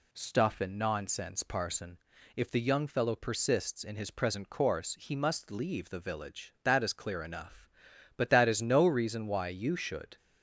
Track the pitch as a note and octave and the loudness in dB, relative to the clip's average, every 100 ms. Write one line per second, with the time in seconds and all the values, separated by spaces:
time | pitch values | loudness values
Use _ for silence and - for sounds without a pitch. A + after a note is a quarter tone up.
0 | _ - - B2+ A2 - F#2+ G2 A2 G#2+ | _ -12 0 4 4 2 -6 -2 0 0
1 | G2 - F#2+ G2+ - G2 F2 - F2 F2 | -2 -6 -6 -8 -6 -4 -4 -6 -8 -16
2 | _ - - - A#2 B2 A#2+ C#3 D3 C#3 | _ -20 -12 -6 -2 0 2 0 0 0
3 | A#2 A2 - A2+ - A2+ - - A2 G#2+ | 0 -2 -4 -2 2 2 0 -8 -10 -8
4 | G2+ - A#2+ G2+ G2 - C3+ E2 - - | -8 -2 -2 -2 -8 0 2 2 -2 -10
5 | - C#3 D3 - - G#2 E3+ C3+ F2 F#2 | -6 -2 -2 -2 -8 -6 -4 -6 -6 -8
6 | F#2 D#2 D2+ - - _ C3 C3 A2+ - | -6 -8 -8 -14 -18 _ 2 2 2 -4
7 | A2 F2+ E2 E2 D#2+ - - _ - - | -6 -6 -6 -10 -12 -18 -20 _ -20 -20
8 | - - A#2+ B2 A#2+ G#2+ A#2 C3+ F3 C3 | -20 -4 6 8 8 4 4 6 6 4
9 | A2+ A2+ G#2+ G2+ F2+ F#2 A#2+ F3 - D#2 | 0 -4 -2 -2 -2 -4 -2 -2 -4 -8
10 | - - _ _ | -10 -18 _ _